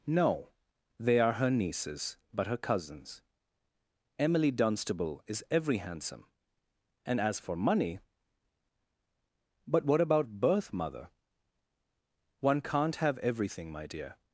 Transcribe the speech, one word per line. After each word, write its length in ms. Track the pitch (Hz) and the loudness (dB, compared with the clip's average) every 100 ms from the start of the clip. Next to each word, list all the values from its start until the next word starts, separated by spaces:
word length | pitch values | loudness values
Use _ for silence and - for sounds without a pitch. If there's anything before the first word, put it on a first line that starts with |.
| - | 2
"No; 420 | 165 156 78 - _ _ _ _ - | 2 2 0 -8 _ _ _ _ -2
they 200 | 113 120 | 4 6
are 140 | 113 | 4
her 180 | 110 131 | 2 2
nieces 640 | 127 90 - - 73 - - _ | 2 0 -2 -8 -8 -10 -12 _
but 140 | 104 98 | -4 -2
her 100 | 117 | -4
cousins. 640 | - 104 78 71 - - _ _ _ _ _ _ _ _ _ - | -2 -2 -2 -14 -16 -20 _ _ _ _ _ _ _ _ _ -2
Emily 340 | 151 170 151 | 2 4 2
Dunstable 720 | 123 113 107 - 87 82 73 - | 2 2 2 -4 -2 -2 -4 -8
is 160 | 107 - | -10 -2
every 260 | 165 156 110 | -2 0 -2
handsome; 500 | 92 82 - 58 - _ _ _ _ _ _ _ | -4 -10 -10 -12 -20 _ _ _ _ _ _ _
and 140 | - 123 | -4 0
as 200 | 107 104 | 0 -2
for 160 | - | -6
money!" 440 | 85 117 214 90 98 _ _ _ _ _ _ _ _ _ _ _ _ _ _ _ _ - | 0 2 2 0 -6 _ _ _ _ _ _ _ _ _ _ _ _ _ _ _ _ 0
"But 180 | 160 | 0
what 160 | 143 151 | 4 4
about 380 | 165 151 127 101 | 6 4 2 0
birth, 320 | 127 202 - | 2 2 0
mother?" 360 | 92 78 62 65 _ _ _ _ _ _ _ _ _ _ _ _ _ | -4 -4 -6 -14 _ _ _ _ _ _ _ _ _ _ _ _ _
"One 220 | 135 143 | 2 2
can't 340 | - 143 156 156 | 0 0 0 0
have 200 | 156 131 | -2 0
everything, 520 | 120 117 101 - 82 | -2 0 -4 -4 -10
my 140 | 76 | -10
dear." 360 | 76 80 67 - _ | -10 -10 -10 -14 _